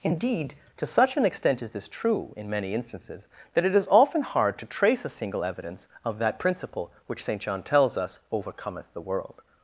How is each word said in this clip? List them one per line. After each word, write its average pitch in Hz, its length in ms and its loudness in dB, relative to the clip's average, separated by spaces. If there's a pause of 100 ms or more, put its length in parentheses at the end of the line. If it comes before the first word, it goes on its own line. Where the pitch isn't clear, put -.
Indeed, 165 520 0 (220)
to 147 100 -4
such 254 280 4
an 269 100 2
extent 147 360 2
is 113 100 -8
this 101 160 -8
true, 196 480 -2
in 104 140 -8
many 101 240 -2
instances, 95 540 -8 (260)
that - 120 2
it 185 100 2
is 196 160 4
often 269 320 6
hard 104 340 0
to - 80 -10
trace 226 400 2
a 147 40 -4
single 98 360 -4
evidence 90 420 -8 (160)
of 110 140 -4
that 110 220 -2
principle 180 520 -4 (140)
which - 180 -6
Saint 107 200 -4
John 98 180 -4
tells 139 360 4
us 92 220 -4 (120)
"overcometh 98 600 -6
the 85 80 -8
world." 92 420 -4 (220)